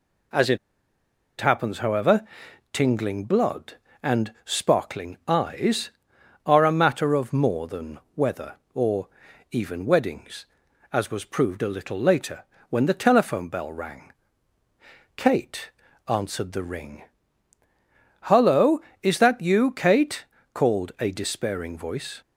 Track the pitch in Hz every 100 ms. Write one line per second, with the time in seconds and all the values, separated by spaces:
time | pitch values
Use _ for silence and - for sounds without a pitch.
0 | _ _ _ 147 131 120 _ _ _ _
1 | _ _ _ - 143 127 113 98 113 104
2 | 110 110 - - - - _ - 135 113
3 | 104 98 104 208 202 - - - _ _
4 | 143 120 110 _ - - - 120 - 101
5 | 87 - - 165 85 - 196 220 - _
6 | _ _ _ _ - 151 156 160 160 -
7 | 151 147 123 139 139 82 82 90 80 76
8 | _ - 135 - - - _ 131 117 101
9 | 92 _ - - _ 127 85 87 101 170
10 | 101 76 - - - _ _ _ _ 127
11 | 110 104 - - 117 95 107 95 - 95
12 | 147 180 - 80 _ _ _ 120 147 185
13 | 240 247 - 95 87 90 78 80 82 71
14 | - _ _ _ _ _ _ _ - -
15 | _ - 262 262 - - - _ _ _
16 | - 110 98 - 95 95 87 87 73 73
17 | - _ _ _ _ _ _ _ _ _
18 | _ _ - 214 226 139 240 311 - _
19 | 190 185 233 247 165 196 262 - 180 233
20 | 294 - - _ _ - 131 101 90 -
21 | 110 90 98 - 113 95 85 82 82 123
22 | - - _